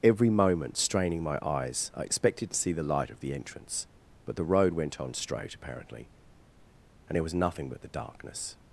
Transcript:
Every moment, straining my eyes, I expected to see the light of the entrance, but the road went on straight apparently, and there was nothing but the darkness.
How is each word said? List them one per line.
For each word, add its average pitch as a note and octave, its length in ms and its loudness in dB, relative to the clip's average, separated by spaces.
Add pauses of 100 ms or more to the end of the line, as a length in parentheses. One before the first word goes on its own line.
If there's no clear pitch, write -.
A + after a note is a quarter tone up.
Every A2+ 280 8
moment, F#2 460 4
straining F2 440 2
my D2+ 220 -2
eyes, C2 500 -2
I - 80 -8
expected - 480 0
to - 80 -4
see - 160 0
the D#2+ 160 -2
light D2 220 0
of - 100 -16
the C#2 140 -6
entrance, - 520 -10 (380)
but - 140 -8
the F2 80 -2
road F#2 260 4
went D#2 300 -4
on B1+ 120 -6
straight - 420 -8
apparently, A#1+ 540 -12 (960)
and E2 100 -2
there E2+ 80 2
was D#2+ 120 -4
nothing F2 340 0
but B1 140 -12
the - 60 -16
darkness. - 720 -10 (140)